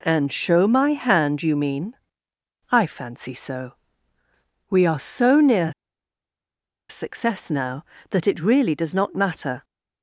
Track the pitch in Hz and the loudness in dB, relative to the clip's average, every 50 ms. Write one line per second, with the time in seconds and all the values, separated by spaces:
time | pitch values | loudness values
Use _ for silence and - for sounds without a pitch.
0 | - 165 165 156 143 135 - - - - 170 170 190 214 233 262 277 294 294 277 | 0 0 0 0 0 -2 -2 -4 0 2 2 4 4 4 2 2 2 0 -2 -2
1 | - 247 202 165 151 147 147 143 170 160 151 147 147 143 139 139 170 220 - _ | 0 2 2 2 2 0 -2 -2 -2 -2 -2 0 -2 -2 -4 -4 -6 -8 -10 _
2 | _ _ _ _ _ _ _ _ _ _ _ _ _ _ 247 240 190 147 - - | _ _ _ _ _ _ _ _ _ _ _ _ _ _ 2 2 2 0 -4 -12
3 | 135 120 120 - - 127 123 - - - 131 127 131 123 _ _ _ _ _ _ | -12 -12 -12 -12 -12 -12 -10 -10 -8 -8 -8 -8 -8 -10 _ _ _ _ _ _
4 | _ _ _ _ _ _ _ _ _ _ _ _ _ _ 196 185 180 170 160 139 | _ _ _ _ _ _ _ _ _ _ _ _ _ _ 2 4 4 4 2 0
5 | - - - - 240 247 277 302 302 277 233 190 165 156 - _ _ _ _ _ | -4 -8 -2 2 4 4 6 6 6 6 4 2 0 -2 -4 _ _ _ _ _
6 | _ _ _ _ _ _ _ _ _ _ _ _ _ _ _ _ _ - - - | _ _ _ _ _ _ _ _ _ _ _ _ _ _ _ _ _ -18 -12 -12
7 | 170 - - - - 233 202 - - - 156 139 131 127 127 143 _ _ - - | -12 -12 -10 -4 -2 -2 -2 -2 -6 -4 -4 -2 -2 -4 -6 -10 _ _ -20 -20
8 | - _ - 185 - 208 180 170 156 202 254 285 262 185 151 - 170 156 175 190 | -12 _ -2 0 0 0 -2 0 0 2 2 2 2 0 0 -2 -4 -2 0 -2
9 | 202 - 359 190 196 185 165 - - 143 127 - _ _ _ _ _ _ _ _ | -2 -2 -2 -2 -2 -2 -2 -6 -6 -6 -6 -6 _ _ _ _ _ _ _ _